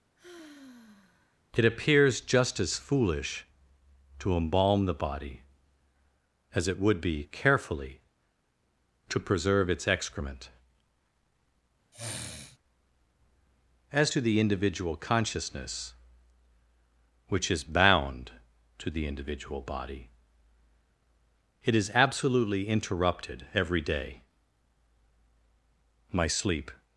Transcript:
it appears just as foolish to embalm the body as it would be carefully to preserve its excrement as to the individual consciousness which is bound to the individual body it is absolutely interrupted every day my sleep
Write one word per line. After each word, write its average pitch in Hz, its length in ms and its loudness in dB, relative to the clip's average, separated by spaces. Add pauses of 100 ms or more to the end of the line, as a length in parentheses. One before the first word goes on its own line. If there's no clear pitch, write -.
(1600)
it 113 80 4
appears 139 560 4
just 123 400 2
as 87 160 -2
foolish 92 680 -2 (760)
to 92 180 0
embalm 95 480 4
the 90 100 -2
body 71 460 -8 (1120)
as 90 120 0
it 92 120 -4
would 98 220 2
be 78 300 -2
carefully 71 680 -2 (1080)
to - 100 -2
preserve 98 500 2
its 87 180 -2
excrement 73 600 -4 (3500)
as 147 200 2
to 151 120 0
the 110 200 4
individual 92 560 0
consciousness - 960 -4 (1300)
which 95 220 -2
is 85 140 -2
bound 78 680 4 (460)
to - 120 -6
the 76 160 -4
individual 69 560 -8
body 65 480 -10 (1500)
it 120 100 2
is 104 200 2
absolutely 120 720 2
interrupted 90 840 0
every 87 260 2
day 71 420 -6 (1900)
my 87 160 2
sleep 80 460 -4 (240)